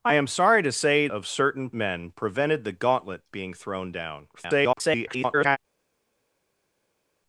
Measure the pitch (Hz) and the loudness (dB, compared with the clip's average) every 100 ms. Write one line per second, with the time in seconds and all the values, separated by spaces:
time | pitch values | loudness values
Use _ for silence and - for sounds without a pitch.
0 | - 147 139 - 185 226 151 - 151 147 | 4 2 2 2 4 6 2 0 2 2
1 | 147 101 92 - 139 135 131 117 104 87 | 2 -4 -6 0 0 0 -8 -4 -2 -4
2 | 85 - 107 95 147 156 107 90 120 127 | -8 -6 -4 -2 0 0 -4 -2 0 0
3 | 98 87 _ 101 92 90 - 95 92 87 | -2 -14 _ -10 -10 -10 -8 -6 -6 -8
4 | 82 73 73 - 85 143 139 127 165 120 | -10 -12 -18 -16 -2 2 2 2 0 0
5 | 110 127 127 147 139 139 _ _ _ _ | -2 -4 -2 2 2 0 _ _ _ _
6 | _ _ _ _ _ _ _ _ _ _ | _ _ _ _ _ _ _ _ _ _
7 | _ _ | _ _